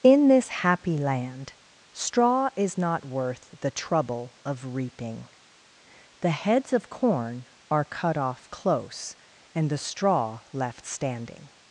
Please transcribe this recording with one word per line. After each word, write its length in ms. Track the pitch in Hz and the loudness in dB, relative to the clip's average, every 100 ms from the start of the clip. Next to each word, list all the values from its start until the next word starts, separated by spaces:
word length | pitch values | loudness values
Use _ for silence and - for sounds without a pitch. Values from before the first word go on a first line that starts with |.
In 260 | 254 277 277 | 10 8 8
this 180 | 262 - | 6 4
happy 500 | - 180 180 180 156 | -2 0 2 0 -2
land 560 | 143 135 127 131 135 - - - - | 0 -2 -4 -10 -16 -18 -20 -20 -20
straw 560 | - - 240 240 262 269 | -10 -2 2 2 2 -2
is 200 | - 196 | -2 -2
not 300 | 185 175 165 | 0 -2 -2
worth 480 | 135 131 127 123 - - | -4 -4 -4 -6 -14 -6
the 120 | 139 | -6
trouble 640 | - - 160 123 120 123 - | -6 0 0 0 -6 -8 -10
of 280 | 143 131 131 | -8 -8 -6
reaping. 540 | 127 127 - 117 113 123 - _ _ _ _ - - - _ | -6 -6 -8 -10 -10 -14 -20 _ _ _ _ -20 -20 -20 _
The 100 | 175 | -2
heads 420 | 147 202 247 - | 0 2 0 2
of 160 | 240 - | -2 -2
corn 580 | - 247 147 117 120 127 - _ | -2 0 0 -2 -8 -14 -20 _
are 140 | 151 | -2
cut 340 | 143 - 170 156 | 0 -2 -2 0
off 320 | 131 127 - | -2 -4 -14
close, 680 | - 190 139 104 - - - - - - 165 | -4 0 0 -2 -14 -14 -16 -20 -20 -8 -2
and 120 | 151 | -2
the 80 | |
straw 680 | 147 - - 196 165 113 110 - | -2 -6 -2 2 2 0 -8 -10
left 320 | 135 127 - | -6 -6 -6
standing. 640 | - - 135 120 117 - 147 - _ | -14 -6 -6 -6 -10 -14 -20 -20 _